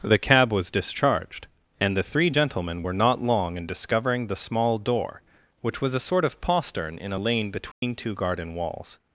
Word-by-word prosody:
The 110 +1 +6
cab 130 0 +6
was 95 -4 -1
discharged, - - 0 0.3
and 100 0 +2
the 95 - +2
three 155 - +2
gentlemen 90 - 0
were 90 +1 -4
not 120 +5 +3
long 100 -8 +1
in 85 - -8
discovering 120 +5 0
the 95 - -4
small 115 +2 0
door, 120 +2 -3 0.4
which - - -4
was 130 -1 0
a - - +1
sort 185 +8 +1
of - - -1
postern 125 - -2
in 100 +1 -8
a 95 - -3
lane 110 +1 0
between 120 +4 -6
two 115 -3 -5
garden 90 -3 -4
walls. 85 -1 -7
110 Hz, 190 wpm, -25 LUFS, 90-125 Hz, 0.4 s, The